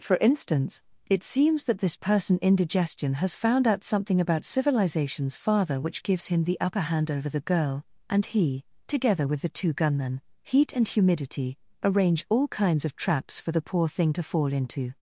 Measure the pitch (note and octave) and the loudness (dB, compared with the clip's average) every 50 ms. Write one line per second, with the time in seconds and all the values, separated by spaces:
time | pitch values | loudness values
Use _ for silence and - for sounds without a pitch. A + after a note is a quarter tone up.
0 | - - F#3+ - - A#3 D4 - - - D#3+ C#3 C#3 E3+ - - _ - - - | 0 0 0 2 4 2 2 0 0 -2 0 0 0 -2 -6 -10 _ -18 -20 -20
1 | _ - F#3+ F#3+ - - - B3+ C#4+ D#4+ D#4+ D4 - - G#3+ - - F3 - - | _ -2 0 0 0 -2 2 2 2 2 2 0 0 -2 -2 0 0 -2 -2 -2
2 | - F#3+ G#3 G3+ - - F#3 F3+ - F#3+ G3 F3+ F3+ D#3 - F#3 F3 D#3+ - - | 0 0 0 2 2 2 0 2 4 2 2 2 2 0 0 0 0 -2 -4 -4
3 | D3 C3+ C3+ C#3 E3+ F3+ - - - A3+ A#3+ C4 B3+ A#3+ G3+ F#3+ - - G#3+ G3 | -4 -2 -2 0 -2 -2 -2 -2 0 0 2 2 2 2 2 0 0 -2 -2 -2
4 | G3 - F#3+ F3+ F3 F#3 E3 D#3 - - - C4 B3+ D4 C4 A#3 G3 F3 - E3 | 0 0 0 2 2 2 0 0 0 -2 -2 0 0 2 2 2 0 2 0 0
5 | D3 C3+ - - C#3 C3+ - - - G#3+ G#3+ G#3 F#3+ D#3 C#3 C3 C3 - - - | -2 -2 -2 -4 -4 -4 -4 -4 -2 0 2 2 2 0 -2 -2 -2 -4 -6 -6
6 | _ - F#3+ F3 - - F3+ E3 E3 E3+ F3+ - F3+ F#3 - G3+ E3 D#3+ E3 D#3 | _ -2 -2 -2 0 0 0 0 0 0 -2 -2 -2 -2 -2 -2 -2 0 0 0
7 | D#3 D3+ D3 C#3 C#3 D3 C3+ D3 - - F3+ E3+ D#3 C#3 C3+ C#3+ - - - - | 0 0 -2 -4 -4 -2 -4 -4 0 0 0 2 2 0 -2 -4 -8 -12 -20 -20
8 | - _ G3+ G3+ G3+ - - A3 F3+ C#3+ C3 C3+ - - - - - - - B3+ | -8 _ 0 0 0 0 0 0 0 0 -2 -4 -10 -14 -20 -20 -8 -4 -4 0
9 | B3+ A#3 F#3+ D#3+ C#3+ C3+ D3 C#3+ - D#3+ _ - - E3+ D3 - E3 D3+ C#3+ C#3 | 2 0 2 2 0 -2 -2 -2 -2 -6 _ -2 -2 -2 0 0 0 0 0 0
10 | C3+ B2+ C3 C3+ _ - - _ _ - - C4+ D4 - - B3+ A3+ - - A3 | -2 -4 -6 -8 _ -16 -20 _ _ 0 2 2 2 2 0 -2 -2 0 2 2
11 | F#3+ F#3 F3 D3 C#3+ - - C#3+ C3 B2+ C3+ _ - - - _ - G3+ F#3+ G3+ | 4 4 4 2 -2 -6 -4 -4 -4 -4 -6 _ -20 -20 -12 _ -2 0 2 4
12 | F#3+ F3 E3+ D#3 - _ G#3+ B3 C#4+ C#4 - - G#3+ F3+ E3 D3+ - D3 - - | 4 4 2 0 0 _ 0 0 0 0 0 0 2 2 2 2 0 -4 -6 -4
13 | - - E3 C3+ - - - - - E3+ D#3+ E3 - - - F3 E3 D#3 - - | 0 0 0 0 -2 -6 -8 -6 -4 -2 -2 -2 -2 0 -2 0 0 0 0 0
14 | E3+ D#3 D3 F3 E3 - - D#3+ D3 C#3 C#3 C#3 C3 B2 - C#3+ B2+ B2 C3+ _ | 0 0 0 -2 -4 -2 -2 0 0 0 0 -2 -4 -4 -4 -6 -6 -6 -8 _
15 | _ _ _ | _ _ _